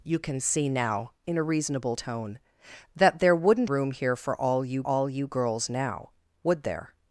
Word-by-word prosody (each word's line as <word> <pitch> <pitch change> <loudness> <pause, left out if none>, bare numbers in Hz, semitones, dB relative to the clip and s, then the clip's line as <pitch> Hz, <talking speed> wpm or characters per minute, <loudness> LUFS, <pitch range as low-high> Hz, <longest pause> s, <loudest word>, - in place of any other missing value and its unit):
'You 165 +2 -1
can 145 -4 -5
see 145 +3 +2
now,' 120 -4 -1 0.2
in 170 -1 -2
a 160 - +1
reasonable 145 -6 -1
tone, 115 -2 -7 0.6
'that 185 -2 +6
there 175 0 +6
wouldn't 220 +8 +4
room 140 -1 0
here 130 -2 -1
for - - -4
all 130 0 0
you 130 +1 -4
all 135 0 0
you 140 +1 -4
girls 120 -4 -2
now, 125 -4 -4 0.3
would 170 -1 +1
there?' - - -7
135 Hz, 185 wpm, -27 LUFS, 125-155 Hz, 0.6 s, that